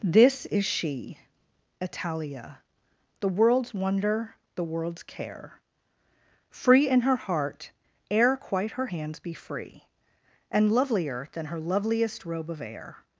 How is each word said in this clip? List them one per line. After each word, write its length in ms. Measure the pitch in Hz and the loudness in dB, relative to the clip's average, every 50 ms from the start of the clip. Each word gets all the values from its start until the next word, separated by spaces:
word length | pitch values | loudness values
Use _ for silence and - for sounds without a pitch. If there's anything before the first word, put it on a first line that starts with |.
| - | 0
This 440 | 175 156 214 233 269 - - - | 6 8 8 8 8 6 0 -8
is 180 | - - 202 196 | -2 -2 -2 -2
she, 540 | - - - - 151 143 127 98 - 156 - _ _ _ _ _ _ _ _ _ _ _ _ | -2 -4 -4 -4 -4 -4 -6 -8 -10 -12 -16 _ _ _ _ _ _ _ _ _ _ _ _
Italia, 800 | 185 180 - - - 170 160 160 156 147 139 123 113 147 139 - _ _ _ _ _ _ _ _ _ _ _ _ | -10 -8 -8 -8 -6 -6 -4 -4 -6 -6 -8 -10 -12 -14 -18 -20 _ _ _ _ _ _ _ _ _ _ _ _
the 80 | - | -2
world's 440 | 196 180 190 220 233 247 262 240 - | -2 2 4 4 6 6 4 0 -2
wonder, 640 | - 190 185 190 196 196 190 208 214 220 226 220 - _ _ _ _ | -4 -2 -2 0 0 0 0 0 0 -2 -4 -8 -12 _ _ _ _
the 80 | - 175 | -6 -4
world's 400 | 160 160 165 165 170 170 - - | -4 -2 -4 -4 -4 -6 -8 -14
care, 580 | - - - 123 107 98 - - - - _ _ _ _ _ _ _ _ _ _ _ _ _ _ _ _ _ _ _ | -16 -10 -10 -10 -10 -10 -14 -16 -16 -18 _ _ _ _ _ _ _ _ _ _ _ _ _ _ _ _ _ _ _
Free 400 | - - - 254 254 269 294 - | -20 0 6 8 8 8 8 6
in 120 | 254 254 | 4 4
her 160 | 226 269 262 | 4 4 0
heart 540 | 247 - - 180 156 143 143 - _ - - _ _ _ _ _ _ _ _ | 0 0 -2 -2 0 -2 -4 -6 _ -20 -20 _ _ _ _ _ _ _ _
ere 260 | 208 214 233 254 269 | 2 2 4 2 2
quite 380 | 254 - - 202 185 202 220 | 0 -4 -4 -2 -2 -2 -4
her 160 | - - 262 | -4 -6 -6
hands 360 | 226 180 160 151 151 156 - | -4 -4 -6 -6 -6 -8 -8
be 120 | _ 175 | _ -10
free, 520 | 160 - - - 143 127 98 - - - _ _ _ _ _ _ _ _ _ _ _ _ _ _ | -10 -10 -10 -8 -8 -8 -8 -10 -16 -20 _ _ _ _ _ _ _ _ _ _ _ _ _ _
And 200 | - 208 214 208 | 2 2 4 4
lovelier 600 | 214 240 277 262 247 190 165 147 123 123 139 - | 4 2 2 2 0 0 0 -2 -4 -6 -8 -8
than 140 | - 170 160 | -8 -8 -8
her 120 | 143 170 160 | -6 -6 -6
loveliest 680 | 156 170 185 202 196 220 226 226 226 220 - - - | -2 0 0 0 0 0 0 0 -2 -2 -4 -10 -8
robe 240 | 170 165 165 156 156 | -6 -6 -6 -6 -8
of 100 | 165 151 | -8 -8
air. 460 | 127 107 113 87 - - - - _ _ _ | -8 -10 -10 -12 -14 -14 -16 -20 _ _ _